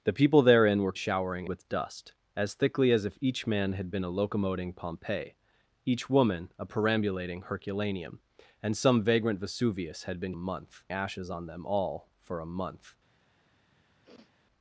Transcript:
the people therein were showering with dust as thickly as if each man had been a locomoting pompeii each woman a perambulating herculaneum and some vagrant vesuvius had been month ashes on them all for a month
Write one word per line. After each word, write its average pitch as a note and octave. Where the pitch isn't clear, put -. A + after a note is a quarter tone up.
the G#2
people C#3+
therein A2+
were F#2+
showering F#2
with F2+
dust -
as G#2
thickly C3+
as G#2+
if G2
each C3
man G2+
had F#2
been F#2+
a F2+
locomoting F#2+
pompeii E2+
each B2
woman G#2
a G2+
perambulating G2
herculaneum G2
and A2
some B2
vagrant A2+
vesuvius F#2+
had F#2
been F#2
month F2
ashes F#2+
on E2+
them E2
all F2+
for F2
a D#2+
month F2